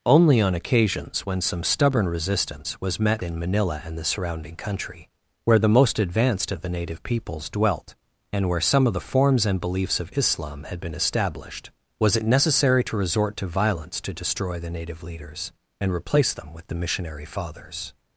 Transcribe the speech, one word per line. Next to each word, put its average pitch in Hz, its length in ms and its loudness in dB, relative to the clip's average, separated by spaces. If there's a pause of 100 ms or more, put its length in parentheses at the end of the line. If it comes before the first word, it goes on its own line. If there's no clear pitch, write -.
Only 143 360 8
on 92 140 2
occasions - 720 0
when 92 140 -2
some 87 220 -4
stubborn 127 460 2
resistance 85 720 -4
was 95 180 -4
met 107 240 0
in 87 160 -4
Manila 85 480 0
and 80 140 -8
the 82 60 -8
surrounding 82 500 -4
country, - 540 -8 (340)
where 113 160 6
the 104 100 4
most 120 300 6
advanced 101 540 0
of 85 80 -4
the 90 80 -6
native 85 340 -4
peoples 82 480 -6
dwelt 104 460 0 (360)
and 98 160 2
where 87 120 2
some 135 260 4
of 107 60 2
the 87 80 -2
forms 131 440 2
and 95 160 2
beliefs 92 380 -2
of 87 180 -6
Islam 73 480 -4
had 90 140 -6
been 85 160 -6
established, - 760 -4 (260)
was 107 160 4
it 110 100 0
necessary 127 600 4
to - 120 -4
resort 101 420 0
to 98 80 -2
violence 90 540 0
to 90 140 -6
destroy 90 460 -4
the 85 100 -6
native 82 320 -6
leaders 80 480 -10 (300)
and 98 100 2
replace 90 420 2
them 76 200 -12
with - 160 -14
the 85 100 -4
missionary 80 460 -4
fathers. - 680 -10 (220)